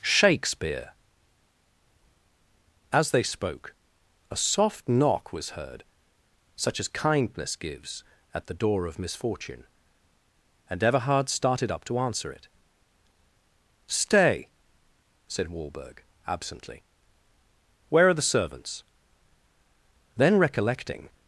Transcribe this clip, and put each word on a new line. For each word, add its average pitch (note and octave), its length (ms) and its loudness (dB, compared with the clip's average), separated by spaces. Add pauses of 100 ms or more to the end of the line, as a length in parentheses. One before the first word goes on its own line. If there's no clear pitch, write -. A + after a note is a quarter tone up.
SHAKESPEARE - 920 2 (2000)
'As D3+ 200 4
they B2+ 100 4
spoke, - 540 -6 (560)
a - 40 -8
soft - 540 0
knock B2+ 420 2
was E2 200 -10
heard, C2 320 -12 (720)
such - 240 -4
as G#2 80 -6
kindness C#3+ 680 -2
gives - 480 -12 (300)
at - 140 -6
the F2+ 80 -8
door G2 320 0
of D#2+ 100 -10
misfortune, F2+ 680 -8 (1080)
and F#2 120 -2
Everhard C3+ 460 2
started B2+ 420 -2
up D#2+ 140 -6
to A#2+ 140 -4
answer A#2+ 320 -4
it. - 180 -16 (1400)
'Stay,' E3 600 4 (800)
said E2+ 220 -6
Walberg, C#2+ 500 -12 (260)
absently, - 600 -10 (1040)
'Where E3 180 8
are F3+ 80 4
the D3+ 160 -2
servants?' E2 540 -2 (1300)
Then D#3 220 6
recollecting B2 720 0 (180)